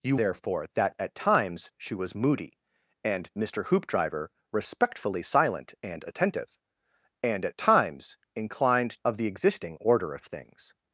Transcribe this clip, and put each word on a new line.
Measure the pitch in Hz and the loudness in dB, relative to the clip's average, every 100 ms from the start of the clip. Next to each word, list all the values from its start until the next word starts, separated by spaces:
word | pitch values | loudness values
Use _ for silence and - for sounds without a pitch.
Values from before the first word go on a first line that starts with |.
You | 127 135 | 2 2
therefore, | 104 90 - 87 80 | 2 0 -2 -2 -2
that | - 98 - | 0 0 0
at | 95 | -6
times | - 202 196 98 87 - _ | 0 4 4 2 -6 -12 _
she | - | -8
was | 101 92 | -4 -4
moody | 101 131 139 82 _ _ _ _ _ | 0 0 0 -4 _ _ _ _ _
(and | 110 95 87 | -2 -2 -4
Mister | 101 110 - | -4 -4 -4
Hoopdriver | - 180 - 98 80 78 78 _ _ | 2 0 2 0 2 -2 -6 _ _
respectfully | 107 - - 240 - 107 92 | -4 -4 0 0 0 -4 -4
silent | 87 143 151 85 - - | 2 2 2 -2 -10 -14
and | 98 82 85 | -10 -10 -10
attentive) | - 190 85 - _ _ _ _ _ _ _ | -2 0 0 -8 _ _ _ _ _ _ _
and | 120 101 90 | 0 0 -4
at | - | 0
times | - 214 95 69 - - _ | 4 4 4 -6 -14 -16 _
inclined | - 110 - 131 123 120 - | -8 -8 0 2 4 0 -2
of | 123 110 | -2 0
the | 110 | -4
existing | 95 190 - 85 80 | 2 0 0 -10 -2
order | 110 120 82 | 4 4 2
of | 69 | -8
things. | - 76 57 - - _ _ | -10 -14 -14 -18 -18 _ _